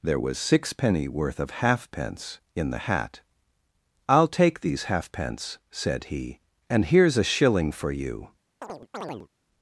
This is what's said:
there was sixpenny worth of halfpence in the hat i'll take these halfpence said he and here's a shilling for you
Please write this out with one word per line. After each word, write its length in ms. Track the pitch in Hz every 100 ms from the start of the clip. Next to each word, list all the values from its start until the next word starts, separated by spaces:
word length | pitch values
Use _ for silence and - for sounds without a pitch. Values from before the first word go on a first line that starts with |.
there 160 | 82 69
was 200 | 64 65
sixpenny 680 | - 160 - - 120 87 69
worth 320 | 76 71 -
of 220 | 69 -
halfpence 760 | 120 123 - - 65 95 - - _
in 160 | - 73
the 180 | 60 -
hat 320 | 87 53 - _ _ _ _ _ _ _ _ -
i'll 180 | 143 165
take 340 | - 175 165
these 240 | 170 139
halfpence 760 | - 90 - - 67 55 - - _
said 360 | - - 64
he 340 | - 73 62 - _ _ _
and 140 | 113
here's 320 | 82 180 180 120
a 60 |
shilling 480 | 95 - 135 98 78
for 200 | - 76
you 380 | 69 67 53 - _ _ _ - 156 120 233 170 110 - _ _ _